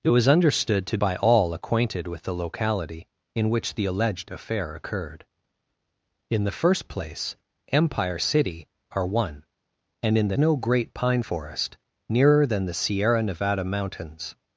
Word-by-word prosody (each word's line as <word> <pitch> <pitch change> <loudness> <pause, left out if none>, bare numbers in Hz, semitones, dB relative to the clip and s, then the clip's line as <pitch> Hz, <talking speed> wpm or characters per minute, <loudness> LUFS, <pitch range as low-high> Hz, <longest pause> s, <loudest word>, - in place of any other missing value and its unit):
It - - +3
was 120 0 +5
understood 140 - +4
to 110 - -1
by 95 -3 0
all 105 -6 +5
acquainted 105 -1 -1
with 85 -1 -8
the 95 - -4
locality 85 -1 -3 0.3
in 110 -1 +1
which 115 0 -1
the 105 - -1
alleged 95 -1 -2
affair 95 -9 -5
occurred. - - -8 1.0
In 105 -3 +1
the 100 - -2
first 180 +2 +2
place, 80 -6 -6 0.3
Empire 135 - +1
City 90 - +1 0.3
are 95 -2 0
one, 90 -8 -2 0.6
and 110 -1 +2
in 105 -2 +3
the 100 - -2
no 155 +1 +4
"great 120 -2 0
pine 125 -1 +1
forest" 75 -8 -4 0.3
nearer 145 +5 +6
than 105 -6 -1
the 85 - -5
Sierra 105 +5 +2
Nevada 100 -1 -1
mountains. 85 -5 -6
100 Hz, 150 wpm, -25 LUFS, 90-115 Hz, 1.0 s, nearer